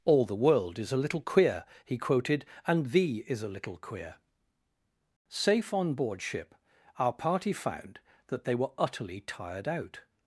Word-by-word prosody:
'All 130 -4 +7
the 105 - -5
world 115 - +4
is 110 - -5
a 135 - +2
little 150 +5 0
queer,' 190 +5 +4 0.2
he 125 -3 -4
quoted, 140 +3 +1 0.2
'and 165 -5 +3
thee 150 -7 +3
is 130 -6 -3
a 110 - -4
little 95 -1 -9
queer.'" - - -11 1.1
Safe 215 +1 +2
on 180 -6 +1
board - - -3
ship, - - -6 0.4
our 125 -1 +3
party 180 - 0
found - - -7 0.3
that - - -5
they 125 - +1
were 130 +3 0
utterly 95 +3 -2
tired 95 -1 -9
out. - - -5
135 Hz, 165 wpm, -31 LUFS, 110-170 Hz, 1.1 s, All